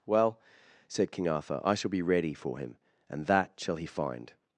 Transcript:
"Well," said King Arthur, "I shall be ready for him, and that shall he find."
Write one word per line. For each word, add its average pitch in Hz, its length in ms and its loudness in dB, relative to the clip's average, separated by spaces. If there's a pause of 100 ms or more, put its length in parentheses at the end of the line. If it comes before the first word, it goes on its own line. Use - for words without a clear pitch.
"Well," 110 340 2 (480)
said - 240 0
King 90 160 -2
Arthur, 78 360 -2
"I 101 120 4
shall 104 160 -4
be 92 120 -2
ready 85 300 2
for 67 260 -6
him, 62 180 -10 (320)
and 76 180 -6
that 95 320 2
shall 85 180 -4
he 82 100 -8
find." 62 460 -6 (240)